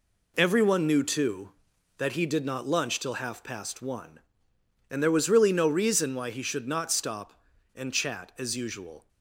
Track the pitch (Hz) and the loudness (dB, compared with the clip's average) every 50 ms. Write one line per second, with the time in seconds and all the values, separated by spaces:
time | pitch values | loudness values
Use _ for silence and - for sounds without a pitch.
0 | _ _ _ _ _ _ _ - 175 180 190 233 220 196 190 180 160 151 151 143 | _ _ _ _ _ _ _ 2 4 4 6 6 6 6 4 4 4 4 4 2
1 | 139 - - 151 143 120 98 92 104 107 _ _ _ _ _ _ _ _ _ - | 2 0 -2 0 0 -2 -2 -6 -12 -16 _ _ _ _ _ _ _ _ _ -4
2 | 135 139 120 160 175 147 147 156 135 139 131 131 117 135 165 170 143 120 - - | -4 -4 0 -2 0 0 0 -2 0 -2 -6 -4 -2 0 0 0 0 -2 -4 -4
3 | - 139 117 - 131 120 110 - _ - 123 107 98 - - - 123 131 127 110 | -4 -6 -6 -4 -6 -6 -8 -10 _ -10 -10 -8 -8 -10 -10 -8 -8 -8 -8 -8
4 | 82 80 80 - _ _ _ _ _ _ _ _ _ _ _ _ _ _ 135 139 | -10 -16 -20 -20 _ _ _ _ _ _ _ _ _ _ _ _ _ _ -4 0
5 | 147 160 160 160 - - 214 226 220 196 185 175 165 156 147 175 208 226 214 - | 2 4 4 4 4 6 6 6 6 6 4 4 2 2 2 2 2 2 2 2
6 | 160 135 131 127 123 123 110 123 123 - - 139 117 123 151 165 165 160 - - | 0 -2 -4 -6 -6 -6 -8 -6 -6 -4 -4 -4 -4 -4 -4 -4 -2 -2 -2 -2
7 | - 135 110 104 101 - _ _ _ _ _ _ _ _ _ 123 131 131 123 - | -2 -4 -6 -6 -10 -14 _ _ _ _ _ _ _ _ _ -10 -10 -4 -2 -2
8 | - 143 113 95 90 - _ - 131 120 113 127 120 113 101 104 92 82 78 73 | -2 -2 -6 -8 -12 -14 _ -8 -6 -6 -4 -4 -6 -6 -8 -10 -12 -14 -16 -18
9 | _ _ _ _ | _ _ _ _